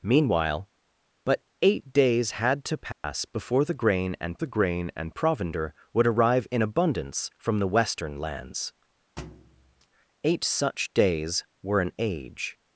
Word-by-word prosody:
Meanwhile, 95 - +3 0.6
but - - +2 0.2
eight 190 -9 +3
days 120 -5 +4
had 135 +5 0
to 155 - -2
pass - - -6
before 130 +4 0
the 170 - -3
grain 95 -5 +1
and 85 0 -6
the 165 - -4
grain 90 -7 0
and 80 0 -8
provender 85 - -1 0.2
would 120 +1 +4
arrive 120 +1 +4
in 120 -2 +1
abundance 110 - 0
from 110 -2 0
the 100 - +1
western 95 -8 0
lands. 70 -5 -6 1.5
Eight - - +1
such - - 0
days 85 -1 +2 0.2
were 100 +1 +2
an 90 - -2
age. 85 - -4
105 Hz, 135 wpm, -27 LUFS, 85-125 Hz, 1.5 s, days